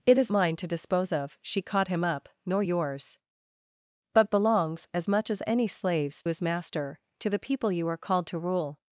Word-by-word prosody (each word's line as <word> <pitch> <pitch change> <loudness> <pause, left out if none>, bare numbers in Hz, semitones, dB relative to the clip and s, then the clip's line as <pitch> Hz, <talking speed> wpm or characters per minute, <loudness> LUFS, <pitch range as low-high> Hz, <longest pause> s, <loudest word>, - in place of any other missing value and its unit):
"It 250 +1 +9
is 260 -5 +3
mine 185 -5 +3
to 180 - -4
dispose 180 +2 -1
of," 145 0 -3
she 195 - -1
caught 195 0 +1
him 175 -2 -1
up, 170 -5 -1 0.2
"nor 195 +2 +1
yours; 165 -7 -2 1.0
but 220 -2 +6
belongs, 205 -6 +2
as 175 +1 -2
much 210 +2 +2
as 210 - -2
any 230 0 +2
slave's 160 -7 -2
his 165 -1 -1
master, 165 -4 -3 0.2
to 210 - 0
the 205 - 0
people 250 -6 -1
you 170 -2 -1
are 165 0 -2
called 180 -1 0
to 170 - -4
rule. 165 -4 -2
180 Hz, 195 wpm, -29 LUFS, 165-205 Hz, 1.0 s, It